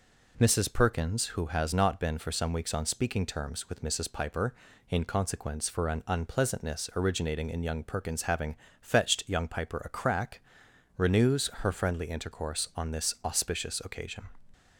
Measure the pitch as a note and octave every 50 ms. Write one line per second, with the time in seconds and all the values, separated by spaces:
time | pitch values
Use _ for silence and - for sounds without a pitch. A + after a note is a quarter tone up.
0 | _ _ _ _ _ _ _ - A#2 A2+ - A2+ G2+ - - - B2 A2+ - -
1 | D#2+ E2 G2+ A#2 - - - G2 E2+ D#2 F2+ E2 D#2 D#2 E2+ F#2 G2 F#2+ - -
2 | F2 D#2+ D#2 D#2 - - - - E2+ E2 E2 E2 D#2+ - - D#2 D#2 - - -
3 | B2+ A#2 - G2+ F2+ - - D#2 C#2+ D2 - - - - - - - D#2 - -
4 | D#2+ - - - D2+ D2 - D#2+ G2 B2+ - - - - - - _ _ F2+ F2
5 | E2 - - G2 F#2+ - - - - D2+ D2+ D#2 - - - - E2+ D#2+ D#2 D#2+
6 | - - F2+ E2+ E2 - - - C3 B2 - - - D#2+ D2 - - - - F2+
7 | F#2 F#2+ F#2 - E2+ D#2+ D#2 D2+ D#2+ D#2 E2 E2+ E2+ E2 D#2+ D#2+ - - - G2
8 | - E2 D#2+ D#2 - - E2+ E2 D#2+ D2+ D2+ - - - - _ - - - A#2
9 | F#2 - - - - - F#2+ E2 E2 D#2+ - - E2 - - - - - - -
10 | - C3 G2+ E2+ A#2 - - - _ - - - - - - - _ _ _ -
11 | F#2 F2+ F#2 G#2+ A#2+ B2+ C#3 C#3 - - - - - G#2 F2 - - F#2 F2 E2
12 | E2 D#2 E2 D#2 - E2 - - E2 D#2 D2+ - - - _ - E2 D#2+ D#2 D#2
13 | - - - _ - F#2 - - - - E2+ - - E2+ - - - - - F2
14 | E2+ F2 - - F#2+ F#2+ - - - - - - _ - _